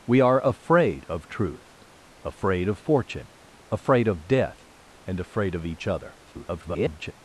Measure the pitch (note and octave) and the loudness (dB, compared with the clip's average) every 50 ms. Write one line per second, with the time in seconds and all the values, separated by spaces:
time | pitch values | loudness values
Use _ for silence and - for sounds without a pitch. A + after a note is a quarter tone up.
0 | - - A#2+ C3 C3 B2 C3 C3+ - C#3 A#2 - - - D#3+ F3 E3 A2 D2+ C2+ | 2 4 4 6 6 6 4 4 2 0 -2 -2 0 2 4 4 4 2 0 -4
1 | - - E2 E2+ - - - - G#2 D#2+ D2 - - - - - - - - - | -6 -8 -8 -8 -8 -10 -4 -4 -4 -4 -4 -10 -18 -20 -20 -20 -20 -20 -20 -20
2 | - - - - - - - - - G2 F#2 F2+ F2+ G2+ G#2 - - - D#3 C3 | -20 -20 -20 -12 -12 -12 -8 -4 -2 0 0 0 0 -2 -4 -4 0 0 0 0
3 | A2 - - - - - - - - - - - - - A2+ - - - C3+ A#2+ | 0 -2 -10 -12 -12 -14 -20 -20 -20 -20 -20 -20 -8 -6 -6 -4 2 2 4 4
4 | A#2 A2 G2 D#2+ - - C3 C3 G#2 C2 - - - - - - - - - - | 4 2 0 -2 0 0 2 2 2 -2 -6 -16 -20 -20 -20 -20 -20 -20 -20 -16
5 | - - F#2 F2+ F2 - - A2 G#2 F#2+ E2+ F2 E2 E2+ D#2+ - - G#2+ F2+ D#2+ | -8 -6 -6 -6 -6 -4 -4 -2 -2 -2 -2 -4 -4 -6 -8 -6 -4 -4 -4 -4
6 | - - - - - - - A#2 - - - - - - - - - - D#2+ - | -6 -12 -20 -20 -20 -20 -18 -16 -8 -8 -8 -8 -6 -6 -4 -2 -2 -4 -4 -8
7 | - - - - | -14 -14 -14 -14